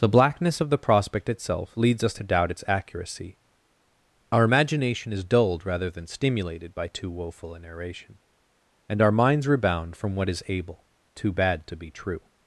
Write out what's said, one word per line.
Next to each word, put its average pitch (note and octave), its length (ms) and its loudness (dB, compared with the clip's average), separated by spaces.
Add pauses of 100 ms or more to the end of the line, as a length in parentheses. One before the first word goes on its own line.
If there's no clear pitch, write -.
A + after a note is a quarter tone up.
The A2+ 80 2
blackness C#3+ 500 4
of D3+ 120 -2
the C#3+ 80 2
prospect G#2 500 2
itself F#2 480 -6
leads A#2 260 2
us A2 120 -2
to - 100 -10
doubt F2 280 0
its - 180 -10
accuracy; F#2 680 -6 (960)
our A#2 140 6
imagination C3 680 0
is G2 140 -4
dulled F#2+ 400 2
rather F2+ 260 -2
than E2+ 160 -14
stimulated F2+ 680 -4
by E2+ 140 -6
too - 240 -10
woeful E2+ 420 -10
a E2+ 60 -16
narration, E2+ 600 -12 (680)
and G#2 140 0
our G#2+ 100 8
minds C3 340 4
rebound F2+ 520 0
from G2 200 -4
what F#2+ 140 0
is F2 180 -6
able F2+ 380 -6 (300)
"too G#2 160 -2
bad F2+ 340 0
to E2 100 -12
be D#2+ 140 -16
true." - 320 -8 (240)